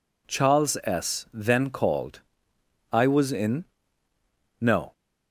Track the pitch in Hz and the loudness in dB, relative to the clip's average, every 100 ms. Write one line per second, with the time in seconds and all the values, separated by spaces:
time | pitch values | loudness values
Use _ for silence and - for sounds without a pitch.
0 | _ _ _ - 135 147 147 - - 85 | _ _ _ 0 4 4 2 -4 -4 -4
1 | - - - 113 107 123 135 - 101 73 | -4 -8 -10 -6 0 0 0 -2 0 0
2 | 64 - _ _ _ _ _ _ _ 113 | -6 -14 _ _ _ _ _ _ _ 0
3 | 131 143 135 107 107 135 185 _ _ _ | 2 2 0 -2 -2 -4 -8 _ _ _
4 | _ _ _ _ _ _ 117 95 67 _ | _ _ _ _ _ _ 2 2 -2 _
5 | _ _ _ | _ _ _